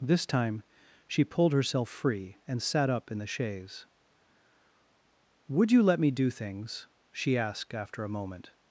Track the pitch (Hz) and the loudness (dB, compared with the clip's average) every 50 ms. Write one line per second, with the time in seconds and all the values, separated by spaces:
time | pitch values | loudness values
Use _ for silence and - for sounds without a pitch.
0 | 135 123 175 170 - - - 127 117 113 107 107 - _ _ _ _ - - _ | 2 2 2 0 2 0 0 0 0 0 -2 -6 -10 _ _ _ _ -20 -20 _
1 | _ _ - - 143 - - - 170 170 143 139 131 - - 131 120 - - - | _ _ 0 0 0 2 4 2 4 4 4 2 0 2 -2 -2 -2 -4 -6 -2
2 | - 139 113 98 95 92 104 _ _ - 131 120 - - - 151 139 131 127 113 | 0 0 0 0 -6 -12 -14 _ _ -6 -6 -4 -4 0 0 2 2 2 0 -2
3 | _ - 110 104 104 104 - - 127 107 101 95 95 98 - - - _ _ _ | _ -6 -8 -8 -6 -8 -4 -4 -4 -4 -4 -8 -12 -14 -18 -20 -20 _ _ _
4 | _ _ _ _ _ _ _ _ _ _ _ _ _ _ _ _ _ _ _ _ | _ _ _ _ _ _ _ _ _ _ _ _ _ _ _ _ _ _ _ _
5 | _ _ _ _ _ _ _ _ _ - 135 156 226 220 240 247 214 185 175 160 | _ _ _ _ _ _ _ _ _ -2 2 2 4 6 6 6 8 6 4 4
6 | 160 147 127 127 131 127 - - 110 101 98 98 110 113 - - - _ _ _ | 2 2 2 2 0 0 0 -2 -8 -8 -8 -10 -10 -10 -12 -14 -16 _ _ _
7 | _ _ _ - - 139 127 120 113 107 101 - - _ - 113 101 - - - | _ _ _ -4 -2 0 0 0 0 -4 -6 -8 -10 _ -8 -8 -8 -8 -8 -8
8 | 110 101 104 104 101 95 92 92 - - _ _ _ _ | -6 -6 -6 -6 -6 -8 -10 -12 -16 -20 _ _ _ _